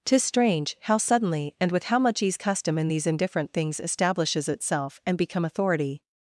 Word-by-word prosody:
'Tis 265 -1 +5
strange 210 - +2
how 215 0 +2
suddenly 170 -11 +1
and 180 -1 +1
with 180 0 0
how 240 +1 +3
much 240 -4 +2
ease 190 -3 +1
custom 190 -6 -1
in 160 0 0
these 155 -1 -1
indifferent 165 -1 -1
things 155 -2 -2
establishes 170 -3 0
itself 145 -1 -3
and 180 0 -1
become 175 0 -1
authority. 160 -5 -1
175 Hz, 185 wpm, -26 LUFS, 155-195 Hz, -, Tis